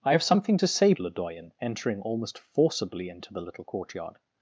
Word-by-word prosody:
'I 135 Hz, -, +4 dB
have 165 Hz, -, +5 dB
something 200 Hz, +3 st, +4 dB
to 190 Hz, 0 st, +3 dB
say 195 Hz, +2 st, +6 dB
Le 90 Hz, -, -5 dB
Doyen, 85 Hz, -1 st, -8 dB
entering 115 Hz, -3 st, -3 dB
almost 115 Hz, +1 st, -5 dB
forcibly 90 Hz, -, 0 dB
into 90 Hz, 0 st, -16 dB
the -, -, -6 dB
little -, -, -13 dB
courtyard. -, -, -9 dB
115 Hz, 190 wpm, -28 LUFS, -, -, say